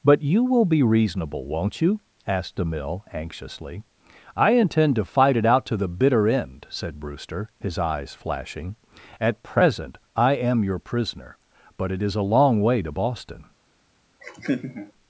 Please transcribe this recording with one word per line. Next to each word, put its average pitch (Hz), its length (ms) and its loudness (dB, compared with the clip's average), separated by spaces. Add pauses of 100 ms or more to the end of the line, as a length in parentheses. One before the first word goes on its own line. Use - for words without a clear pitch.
"But 143 200 6
you 175 200 2
will 247 220 4
be 160 160 2
reasonable, 95 640 2
won't 80 340 -2
you?" 196 200 0 (260)
asked 95 300 -4
DeMille, 80 560 -4
anxiously. 78 720 -12 (500)
"I 143 180 2
intend 156 440 2
to 107 80 2
fight 135 320 2
it 110 100 2
out 123 200 4
to 117 120 -2
the 95 120 -2
bitter 110 360 2
end," 82 440 -2
said 76 320 -10
Brewster, 76 580 -8
his 87 180 -6
eyes 78 380 -4
flashing. 76 640 -8 (420)
"At 113 220 -2
present 90 560 0 (180)
I 123 180 2
am 120 300 0
your 95 140 0
prisoner, - 640 -6 (380)
but 92 120 -2
it 95 140 -2
is 101 100 0
a 104 80 0
long 113 400 4
way 113 220 2
to 80 80 -6
Boston." 101 560 -6 (1600)